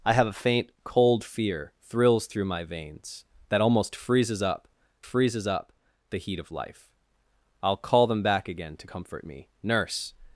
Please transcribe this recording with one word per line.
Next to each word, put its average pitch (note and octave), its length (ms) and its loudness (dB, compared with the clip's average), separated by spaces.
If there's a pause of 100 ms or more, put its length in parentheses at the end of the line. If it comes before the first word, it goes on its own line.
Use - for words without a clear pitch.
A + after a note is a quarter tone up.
"I A2+ 80 4
have A#2+ 140 4
a G2+ 60 -6
faint A#2+ 380 0 (120)
cold A#2+ 400 4
fear F#2 500 -6 (100)
thrills A#2 420 2
through G2+ 200 -4
my F2 180 -4
veins, D#2 640 -14 (240)
That G#2 120 2
almost A2+ 340 4
freezes A#2 460 0
up F#2+ 260 -4 (340)
freezes A#2 460 -2
up F#2+ 260 -4 (380)
the F#2 80 -6
heat F#2 200 -6
of E2 120 -14
life. - 380 -12 (760)
I'll G2 140 2
call A#2+ 300 4
them G#2+ 160 0
back G2 260 0
again E2 280 -10
to - 100 -20
comfort F2+ 400 -12
me. C#2+ 240 -16 (140)
Nurse! G#2 520 -4 (220)